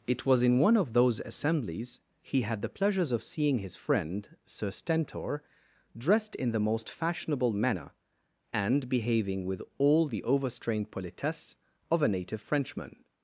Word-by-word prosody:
It 125 - -1
was 130 -2 +5
in 125 0 +5
one 220 +11 +6
of 150 - 0
those 120 -1 +4
assemblies 125 - -1 0.2
he 135 -2 0
had 110 -2 -3
the - - -2
pleasures 190 -7 +1
of 115 - 0
seeing 150 -5 +1
his 95 -4 -6
friend 95 +6 -2
Sir 105 - -4
Stentor, 155 - -2 0.5
dressed 210 - +2
in 125 -3 -1
the 110 - 0
most 110 +1 0
fashionable 155 -7 -1
manner, 110 +4 -1 0.6
and 125 +6 +1
behaving 110 -6 0
with 95 -1 -3 0.2
all 150 +3 +5
the 110 -7 -4
overstrained 120 -5 0
politesse 90 -2 -5 0.3
of 165 -1 +3
a - - +5
native 95 +2 -2
Frenchman. 140 +2 -4
125 Hz, 155 wpm, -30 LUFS, 110-145 Hz, 0.6 s, one